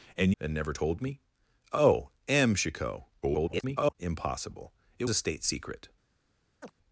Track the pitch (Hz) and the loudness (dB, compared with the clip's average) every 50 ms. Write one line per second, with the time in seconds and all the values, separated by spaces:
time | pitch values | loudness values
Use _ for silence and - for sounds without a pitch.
0 | - - - - 92 92 101 _ - 78 78 78 76 78 73 - 76 78 82 - | -20 -14 -2 2 4 4 4 _ 0 -4 -2 -2 -2 -4 -2 -2 0 -2 0 -2
1 | 127 135 139 - _ _ _ _ _ _ _ _ _ _ - 156 151 127 - - | -4 -6 -6 -8 _ _ _ _ _ _ _ _ _ _ 2 6 6 6 6 4
2 | - - _ _ _ - 135 143 135 117 101 92 - 80 - - 69 58 50 50 | 0 -8 _ _ _ 2 4 4 6 4 4 2 0 -2 -4 -4 -6 -6 -6 -8
3 | - _ _ _ - 69 76 78 80 85 - 98 - 135 143 139 139 147 - _ | -14 _ _ _ -2 0 0 2 0 0 -2 -2 -4 -2 -2 0 0 0 -2 _
4 | 87 87 82 - - 69 64 - - - - - - - _ _ _ _ _ _ | -6 -6 -4 -4 -4 -4 -4 -6 -8 -12 -12 -14 -16 -18 _ _ _ _ _ _
5 | 117 123 107 - - - 80 - - - - 64 - - - - - - _ _ | -2 -2 -2 0 -2 -2 -4 -2 -4 -4 -4 -4 -8 -10 -12 -12 -16 -20 _ _
6 | _ _ _ _ _ _ _ _ _ _ _ _ - - _ _ _ _ | _ _ _ _ _ _ _ _ _ _ _ _ -20 -20 _ _ _ _